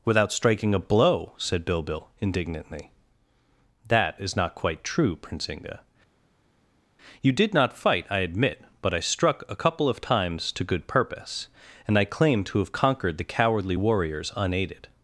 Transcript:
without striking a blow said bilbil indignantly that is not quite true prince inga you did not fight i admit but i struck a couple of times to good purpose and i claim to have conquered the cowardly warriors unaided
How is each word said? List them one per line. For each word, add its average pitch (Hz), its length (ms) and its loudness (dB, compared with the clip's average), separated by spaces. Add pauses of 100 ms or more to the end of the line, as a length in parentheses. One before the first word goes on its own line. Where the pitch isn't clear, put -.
without 107 280 4
striking 107 420 2
a 98 60 2
blow 107 580 2
said 87 260 -4
bilbil 82 460 -4 (100)
indignantly 85 720 -6 (960)
that 104 320 2
is 98 160 -6
not 90 200 -2
quite 82 280 -4
true 113 320 0
prince - 340 -10
inga - 320 -12 (1400)
you 135 100 4
did 208 220 2
not 135 220 2
fight 113 320 0
i 101 120 0
admit 92 440 -2 (160)
but 90 140 0
i 85 60 0
struck - 480 0
a 104 80 -8
couple - 340 0
of 117 120 -2
times 90 520 -2
to - 120 -6
good 90 240 -2
purpose - 600 -4 (400)
and 104 100 4
i 101 60 6
claim 120 420 2
to - 140 0
have 92 120 -2
conquered 98 460 0
the 87 60 -6
cowardly 107 520 0
warriors 90 600 0
unaided 92 520 -4 (160)